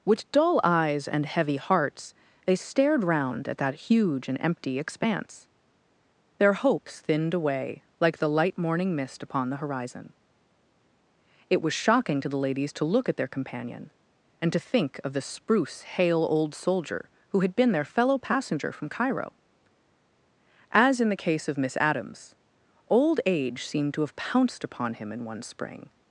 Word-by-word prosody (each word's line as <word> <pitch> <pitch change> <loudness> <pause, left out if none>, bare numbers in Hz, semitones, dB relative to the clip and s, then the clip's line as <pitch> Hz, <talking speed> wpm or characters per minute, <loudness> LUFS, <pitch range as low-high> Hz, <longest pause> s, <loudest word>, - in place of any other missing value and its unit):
With 215 +4 +1
dull 315 +5 +5
eyes 160 -4 +3
and 150 -1 -1
heavy 150 -2 0
hearts 190 +7 0 0.3
they 185 - +5
stared 270 - +2
round 150 -7 0
at - - -5
that 140 +1 -3
huge 190 - +2
and 130 - -2
empty 160 -5 -2
expanse. 215 +8 -4 0.9
Their 200 0 +7
hopes 260 +6 0
thinned 160 +2 0
away 145 -6 -2 0.2
like 165 -2 +3
the 155 - +1
light 160 +5 +2
morning 175 +1 0
mist 135 -2 -6
upon 130 -2 -3
the 140 - -4
horizon. 135 -4 -8 1.4
It 185 - +4
was 160 -2 0
shocking 220 - +3
to 150 - -4
the 140 0 -3
ladies 135 +2 -2
to 155 - -2
look 235 +7 +1
at 170 - -1
their - - -1
companion, 125 -3 -9 0.5
and 170 0 +1
to 175 - +1
think 190 - -1
of 140 - -5
the 140 - -2
spruce, 220 +10 -1
hale 170 -3 +2
old 155 -2 0
soldier 180 -4 -2 0.2
who 195 -2 +2
had 190 -1 0
been 250 -1 +5
their 150 -8 0
fellow 245 - +3
passenger 240 - -2
from 150 - -9
Cairo. 235 - -2 1.4
As 260 0 +6
in 230 -2 +3
the 195 -3 -2
case 160 -3 -1
of 150 -2 -3
Miss 130 -1 -2
Adams, 150 -2 -1 0.6
old 290 +10 +5
age 130 -9 0
seemed 145 -1 -2
to 155 - -2
have 150 -5 -3
pounced 250 0 0
upon 120 -2 -5
him 110 -3 -10
in 115 +2 -8
one 110 -1 -10
spring. - - -12
160 Hz, 170 wpm, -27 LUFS, 140-200 Hz, 1.4 s, Their